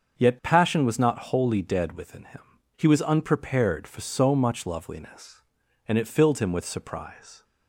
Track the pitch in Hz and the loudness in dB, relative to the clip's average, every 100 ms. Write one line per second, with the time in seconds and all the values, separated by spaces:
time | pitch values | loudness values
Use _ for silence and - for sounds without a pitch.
0 | _ _ 120 123 - 165 175 165 127 113 | _ _ 2 2 2 4 4 2 0 2
1 | 120 - - 131 123 107 87 95 85 85 | 0 0 -4 0 2 0 0 -2 -2 -6
2 | - - - - _ _ _ _ 160 147 | -16 -18 -18 -20 _ _ _ _ 4 4
3 | - 156 - 160 - 131 107 78 - - | 2 -2 0 -4 0 0 0 -2 -8 -14
4 | - - 135 143 120 117 92 85 - 80 | -8 0 2 2 0 -2 -8 -8 -10 -14
5 | 78 - - - _ _ _ _ - 110 | -16 -20 -20 -20 _ _ _ _ -4 -2
6 | 113 - 156 - 101 87 - 92 - 80 | -2 2 2 2 -2 -2 -6 -12 -10 -12
7 | 76 - - - _ _ | -12 -18 -20 -20 _ _